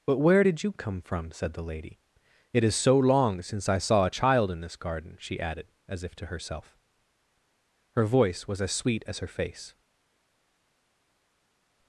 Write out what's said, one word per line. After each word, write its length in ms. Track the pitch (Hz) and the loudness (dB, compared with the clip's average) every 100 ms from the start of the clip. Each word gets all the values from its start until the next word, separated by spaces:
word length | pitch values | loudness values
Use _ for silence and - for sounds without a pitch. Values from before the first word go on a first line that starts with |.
"But 120 | - 131 | 0 2
where 260 | 156 190 | 4 6
did 220 | 196 160 | 4 0
you 80 | 202 | -6
come 300 | - - 92 | -6 -6 -8
from?" 280 | - 90 80 | -4 -6 -6
said 240 | - 85 | -6 -6
the 100 | 78 | -6
lady. 360 | 82 80 80 - _ _ _ _ _ | -8 -8 -12 -18 _ _ _ _ _
"It 100 | 123 | 2
is 100 | 110 | 4
so 240 | - 131 135 | 4 4 6
long 440 | 131 139 123 90 | 6 4 2 -2
since 260 | - 104 98 | -6 -6 0
I 120 | 95 | 0
saw 260 | - 107 92 | 4 4 4
a 100 | |
child 340 | - 131 131 101 | 2 2 2 2
in 120 | 85 | -4
this 160 | 85 - | -10 -10
garden," 400 | 87 80 85 92 | -8 -8 -10 -16
she 220 | - 92 | -10 -6
added, 260 | 82 82 - _ - | -6 -8 -14 _ -12
as 160 | 92 | -10
if 100 | 87 - | -10 -10
to 100 | 98 | -10
herself. 520 | 85 - 76 - _ _ _ _ _ _ _ _ _ _ _ _ | -10 -10 -12 -12 _ _ _ _ _ _ _ _ _ _ _ _
Her 120 | - | -2
voice 420 | 107 131 101 87 - | 2 4 2 0 -8
was 140 | 98 | -6
as 100 | 98 | -4
sweet 320 | - 127 110 - | -2 -2 -2 -6
as 100 | 104 | -10
her 80 | - | -8
face. 480 | - 85 - - _ _ _ _ _ _ _ _ _ _ _ _ _ _ _ _ _ _ _ _ _ | -6 -6 -8 -20 _ _ _ _ _ _ _ _ _ _ _ _ _ _ _ _ _ _ _ _ _